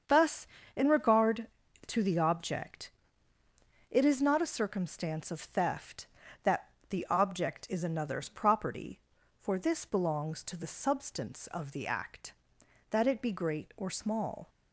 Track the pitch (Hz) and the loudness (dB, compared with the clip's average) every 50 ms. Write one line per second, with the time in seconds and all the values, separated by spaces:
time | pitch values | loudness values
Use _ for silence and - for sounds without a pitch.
0 | _ - 277 311 330 294 - - - - - - - - _ - 254 285 302 277 | _ 6 8 8 8 6 2 -8 -16 -18 -20 -20 -20 -10 _ 2 4 6 6 6
1 | - 233 220 220 226 220 226 226 220 - _ _ _ _ _ _ - - - 233 | 6 6 6 6 6 4 2 -2 -6 -12 _ _ _ _ _ _ -14 -4 -2 0
2 | 202 196 165 170 160 160 170 170 - - 156 - - - - _ - - _ _ | 0 2 2 2 2 2 2 0 -2 -6 -6 -6 -6 -10 -14 _ -18 -18 _ _
3 | _ _ _ _ _ _ _ _ _ _ _ _ _ _ _ _ _ _ - 254 | _ _ _ _ _ _ _ _ _ _ _ _ _ _ _ _ _ _ 2 4
4 | 262 294 285 254 277 285 294 311 339 - - - 220 196 - 196 180 156 - - | 6 6 4 4 4 4 4 4 2 -2 -2 -4 -4 -2 0 -4 -4 -4 -4 -6
5 | 180 160 156 160 - - 175 - - - - 196 180 156 135 143 - - - - | -4 -4 -4 -4 -6 -6 -8 -8 -10 -4 0 0 0 0 -2 -4 -10 -16 -18 -18
6 | - _ _ - - - - _ _ 202 175 - - _ _ _ _ _ 202 180 | -18 _ _ -20 -20 -20 -20 _ _ 0 0 0 -4 _ _ _ _ _ -6 -6
7 | - - - 180 202 190 180 185 170 139 - - - - 208 170 170 165 160 160 | -2 0 2 2 2 0 0 -4 -4 -4 -4 -10 -10 -8 -6 -4 -4 -4 -2 -4
8 | 151 147 135 135 139 - _ - - 214 220 214 - 143 - - - - - _ | -4 -4 -6 -8 -8 -10 _ 0 2 2 2 2 0 -6 -6 -6 -10 -12 -14 _
9 | _ _ _ _ _ _ _ _ _ - 196 185 - 320 339 - - _ - 190 | _ _ _ _ _ _ _ _ _ -2 -2 0 0 -2 -2 -2 -4 _ -2 0
10 | 180 165 151 147 147 160 156 - - - - 165 175 151 - - - 269 285 269 | 0 0 0 -2 -4 -6 -8 -8 -10 -10 -10 -8 -10 -10 -10 -4 0 0 0 0
11 | - - _ - - - - - - - - 170 151 139 - 147 110 - 120 98 | -4 -10 _ -8 -8 -8 -10 -14 -14 -10 -8 -8 -8 -8 -8 -8 -4 -4 -4 -6
12 | - - - - - - - _ _ _ _ _ - _ _ _ _ _ - 220 | -6 -10 -14 -18 -20 -20 -20 _ _ _ _ _ -20 _ _ _ _ _ 0 2
13 | 240 262 269 220 - 240 190 - 180 160 151 156 - _ - - 190 185 - - | 2 2 0 0 -2 -4 -2 -2 -2 -2 -2 -4 -6 _ -10 -8 -6 -6 -6 -6
14 | - 214 220 226 196 120 - - - _ _ _ _ _ | -4 -4 -2 -2 -4 -4 -6 -10 -14 _ _ _ _ _